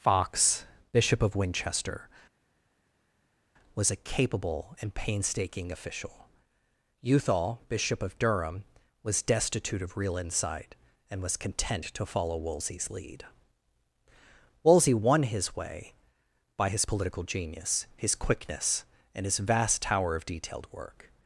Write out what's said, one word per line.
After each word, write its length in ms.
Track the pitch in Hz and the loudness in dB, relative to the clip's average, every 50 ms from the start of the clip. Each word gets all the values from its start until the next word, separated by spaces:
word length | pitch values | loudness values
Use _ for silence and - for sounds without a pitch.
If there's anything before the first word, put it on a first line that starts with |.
Fox, 640 | - 120 98 92 90 - - - - - - - - - - - _ _ - | 4 4 4 4 2 0 2 2 4 4 2 0 -6 -16 -20 -20 _ _ 2
Bishop 280 | 120 - - 120 - | 2 4 4 4 4
of 140 | 120 101 - | 2 2 2
Winchester, 720 | 98 98 92 92 - - - - - - - - - - - - - - _ _ _ _ _ _ _ _ _ _ _ _ _ _ _ _ _ _ _ _ _ _ _ _ _ _ _ _ _ _ | 0 0 0 -2 -4 -4 -2 -4 -4 -4 -6 -8 -8 -12 -16 -20 -20 -20 _ _ _ _ _ _ _ _ _ _ _ _ _ _ _ _ _ _ _ _ _ _ _ _ _ _ _ _ _ _
was 160 | 113 101 - | 0 0 0
a 60 | 101 | 0
capable 800 | - _ - - - 131 120 - 101 - 87 80 76 - - - - | -2 _ -4 2 2 2 2 2 -2 -2 -2 -4 -4 -6 -10 -12 -8
and 140 | - 107 - | -8 -6 -6
painstaking 800 | - - - 107 101 98 - - 113 95 90 - 98 87 90 | -4 -2 -2 -2 0 -2 -2 -2 -2 -4 -4 -4 -8 -6 -6
official. 560 | 87 - - 87 - - - - - - - _ _ _ _ _ _ _ _ _ _ _ _ _ _ _ - | -8 -8 -8 -10 -10 -8 -10 -10 -12 -14 -20 _ _ _ _ _ _ _ _ _ _ _ _ _ _ _ 2
Euthal, 540 | 123 135 143 - - 104 87 85 101 120 117 - | 4 4 4 4 2 2 2 2 0 -2 -6 -6
Bishop 360 | _ 117 107 - - 117 - 101 | _ -4 -2 0 -2 -2 -2 -2
of 120 | 95 - - | -6 -2 0
Durham, 440 | 120 113 107 92 82 80 85 98 - _ _ - _ _ _ _ | 2 2 2 2 0 -4 -6 -8 -12 _ _ -20 _ _ _ _
was 220 | - 110 101 - - | -4 -2 -2 -2 2
destitute 580 | - 117 113 - - - 113 - - 117 95 | 2 2 2 2 -2 -2 -4 -4 -4 -4 -4
of 160 | 92 90 - | -6 -6 -4
real 200 | 98 98 98 87 | -2 -2 -2 -2
insight, 580 | 90 90 85 - - - 85 80 78 - _ - _ _ _ _ _ _ _ | -2 -4 -2 -2 -2 -2 -2 -4 -6 -10 _ -20 _ _ _ _ _ _ _
and 140 | 104 95 90 | -8 -6 -4
was 120 | 92 - | -4 -4
content 480 | - - - - - - - 113 87 - | -4 -4 -4 -2 -2 -2 -2 -2 -4 -4
to 200 | - - - 107 | -8 -6 -6 -6
follow 320 | - - 101 85 82 82 | -2 0 0 0 0 -2
Wolsey's 540 | 80 80 82 78 76 - - 87 92 - - | -2 -4 -4 -4 -4 -6 -8 -6 -6 -8 -8
lead. 340 | - 95 85 - - - - - - _ _ _ _ _ _ _ _ _ _ _ _ _ _ _ - - - - - - - _ _ _ | -8 -10 -10 -12 -14 -16 -18 -20 -20 _ _ _ _ _ _ _ _ _ _ _ _ _ _ _ -20 -20 -20 -20 -20 -20 -20 _ _ _
Wolsey 300 | _ 156 175 175 156 147 | _ 8 8 10 8 6
won 300 | 123 113 104 120 143 160 | 4 4 6 6 6 6
his 340 | 143 113 107 98 90 - - | 4 2 0 -2 -4 -4 -6
way 380 | - 85 78 78 85 - - _ _ _ _ _ _ _ _ _ _ _ _ _ - | -8 -8 -8 -10 -12 -14 -16 _ _ _ _ _ _ _ _ _ _ _ _ _ 0
by 100 | 101 98 | 0 0
his 160 | 98 110 | 2 0
political 400 | - - 110 98 92 90 - - | 0 0 0 0 0 -2 -2 -4
genius, 640 | 87 - - 98 87 78 78 - 87 - - - - - - | -6 -4 -4 -4 -4 -4 -8 -8 -4 -2 -2 -2 -4 -8 -10
his 200 | - - 107 - | -4 -2 -2 -2
quickness, 680 | - - - 127 - - - - - - - - - - _ - _ _ _ _ | 0 2 0 0 0 0 -8 -8 -4 -2 -2 -2 -2 -6 _ -20 _ _ _ _
and 100 | - 98 | -4 -2
his 140 | 98 - - | -2 0 0
vast 420 | 101 101 113 113 117 107 - - - | 2 4 4 4 4 2 2 0 2
tower 320 | - 107 95 92 85 80 | 0 2 2 2 0 -2
of 100 | 80 - | -2 -4
detailed" 400 | - 85 80 - - - - - - | -6 -8 -8 -8 -10 -10 -10 -12 -12
work. 400 | - - - - - _ - - _ _ _ | -12 -12 -12 -12 -14 _ -20 -20 _ _ _